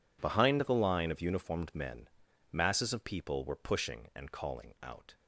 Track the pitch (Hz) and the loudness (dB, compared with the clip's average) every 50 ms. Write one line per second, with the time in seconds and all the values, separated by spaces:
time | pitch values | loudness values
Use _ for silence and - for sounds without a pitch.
0 | _ _ _ - - - 82 104 117 135 143 143 139 - 127 117 107 95 90 87 | _ _ _ -4 -4 0 4 6 6 6 6 4 2 4 4 4 6 4 4 2
1 | 85 82 82 - 85 87 92 92 - - 85 85 85 76 - 78 71 65 58 58 | 2 0 -2 0 0 0 0 -2 -2 -2 -2 -2 -2 -4 -4 -6 -6 -6 -6 -10
2 | 53 - - - - _ _ _ _ _ - 80 82 95 101 - 131 113 123 113 | -14 -18 -20 -20 -20 _ _ _ _ _ 0 2 2 2 2 0 0 -2 -4 -4
3 | _ - 101 87 - - 71 67 65 65 69 - _ - 101 - - - 62 55 | _ -6 -6 -6 -4 -2 -4 -4 -2 -4 -6 -6 _ -2 -2 0 0 -6 -8 -10
4 | 50 - _ - 69 67 - - - 71 65 58 57 57 - _ - 64 58 - | -14 -14 _ -12 -12 -12 -10 -8 -6 -6 -6 -8 -12 -18 -18 _ -14 -14 -14 -14
5 | - - - _ _ | -18 -20 -20 _ _